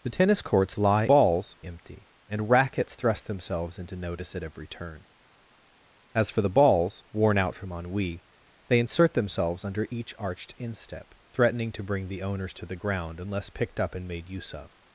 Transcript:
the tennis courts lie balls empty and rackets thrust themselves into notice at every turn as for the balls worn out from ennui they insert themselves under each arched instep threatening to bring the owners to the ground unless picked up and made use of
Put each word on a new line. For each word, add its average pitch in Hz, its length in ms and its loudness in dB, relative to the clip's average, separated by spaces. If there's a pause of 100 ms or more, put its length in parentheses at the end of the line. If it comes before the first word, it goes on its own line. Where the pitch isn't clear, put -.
the 127 60 -4
tennis 196 320 4
courts 95 380 2
lie 104 260 4
balls 113 600 4
empty 85 460 -16 (180)
and 107 220 0
rackets 135 420 4
thrust - 320 -2
themselves 87 540 -6
into 90 160 -10
notice 85 400 -8
at 85 80 -6
every 78 240 -12
turn 82 400 -14 (1040)
as 110 160 2
for - 140 0
the 95 100 0
balls 101 580 4
worn 107 280 4
out 95 160 0
from 92 160 -12
ennui 87 520 -4 (440)
they 123 120 4
insert 160 360 2
themselves 92 500 -2
under 101 240 -4
each 117 300 -8
arched 95 400 -8
instep - 560 -12 (160)
threatening 117 400 2
to 107 120 -8
bring 95 260 -4
the 95 120 -6
owners 95 320 -4
to - 140 -12
the 95 80 -8
ground 87 440 -4
unless 98 300 -6
picked - 300 -6
up 95 160 -4
and 92 120 -8
made 85 220 -8
use 92 240 -10
of - 300 -16 (120)